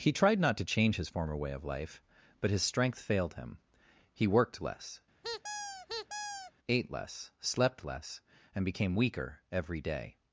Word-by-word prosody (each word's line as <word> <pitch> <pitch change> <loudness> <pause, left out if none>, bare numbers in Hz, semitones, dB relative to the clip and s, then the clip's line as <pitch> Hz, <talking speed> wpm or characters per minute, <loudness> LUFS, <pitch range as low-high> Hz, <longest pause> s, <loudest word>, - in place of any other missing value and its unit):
He 150 - +6
tried 195 +8 +6
not 160 -5 +5
to 100 - -2
change 110 +4 +5
his 85 -5 -4
former 80 -3 -2
way 75 -1 -3
of 70 +1 -8
life, 70 +2 -6 0.4
but 105 - +2
his 100 -4 +3
strength 125 +6 +3
failed 95 -7 +1
him. - - -12 0.5
He 105 - +3
worked 120 +5 +5
less, - - -7 1.7
ate 120 -1 +3
less, - - -8
slept 125 0 +2
less, - - -8 0.3
and 95 - 0
became 95 0 0
weaker 85 - +1
every 85 -3 -2
day. - - -5
95 Hz, 155 wpm, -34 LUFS, 80-120 Hz, 1.7 s, He